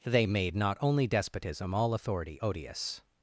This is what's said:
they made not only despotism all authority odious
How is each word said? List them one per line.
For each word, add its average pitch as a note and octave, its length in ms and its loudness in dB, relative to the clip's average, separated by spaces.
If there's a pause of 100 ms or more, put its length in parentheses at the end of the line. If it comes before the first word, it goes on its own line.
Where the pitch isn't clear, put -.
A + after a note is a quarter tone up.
they A#2+ 220 4
made F#2+ 300 0
not G2+ 260 2
only C#3+ 240 4
despotism F#2+ 680 -2
all A#2 180 2
authority E2+ 480 -4
odious - 600 -6 (220)